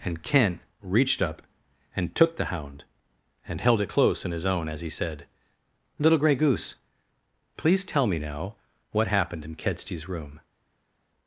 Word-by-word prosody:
And 85 -3 -5
Kent 110 -12 +3 0.2
reached 105 +8 +2
up, 80 -4 -2 0.5
and 85 -2 -3
took 165 0 +5
the - - -1
hound, 70 -5 -7 0.6
and - - -5
held 115 -3 +4
it 100 - -3
close - - +2
in 90 - -3
his 85 +1 -4
own, 90 -4 0
as 80 +1 -6
he 80 - -5
said, 80 -2 -4 0.7
"Little 160 +2 +5
Gray 150 0 +4
Goose, 140 -1 +1 0.8
please 190 +4 +3
tell 140 -7 +2
me 90 -6 0
now 75 +8 -6 0.4
what 110 0 +2
happened 95 -6 0
in 80 +1 -9
Kedsty's 85 +1 -4
room?" 75 -5 -8
90 Hz, 160 wpm, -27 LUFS, 80-125 Hz, 0.8 s, took